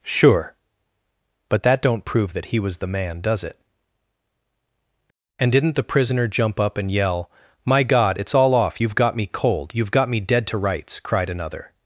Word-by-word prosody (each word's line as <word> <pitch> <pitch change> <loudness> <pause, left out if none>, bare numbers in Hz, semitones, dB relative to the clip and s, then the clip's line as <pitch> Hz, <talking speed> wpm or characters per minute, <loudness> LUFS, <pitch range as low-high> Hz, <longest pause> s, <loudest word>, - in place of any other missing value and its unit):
"Sure. - - +4 0.9
But 105 0 0
that 130 +1 +4
don't 115 -7 0
prove 105 -7 -1
that - - -6
he 115 - -2
was 100 -4 -3
the 95 - -7
man, 90 -3 -5
does 110 -2 -1
it?" 85 - -11 1.8
"And 125 -1 +2
didn't 145 +4 +3
the 135 - 0
prisoner 125 0 +1
jump 110 0 -1
up 105 0 -1
and 95 -1 -3
yell: 90 -3 -1 0.4
'My 135 +2 +4
God, 120 -6 +2
it's 100 +6 -1
all 130 -1 +5
off! 120 -1 0
You've 115 -2 -2
got 120 -1 +2
me 105 -2 -3
cold! 80 -2 -3
You've 115 -4 -2
got 135 -2 +2
me 115 -3 -1
dead 115 +3 0
to 110 - -2
rights,'" 100 -2 -3
cried 90 0 -2
another. 85 -3 -9
110 Hz, 185 wpm, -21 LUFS, 95-125 Hz, 1.8 s, all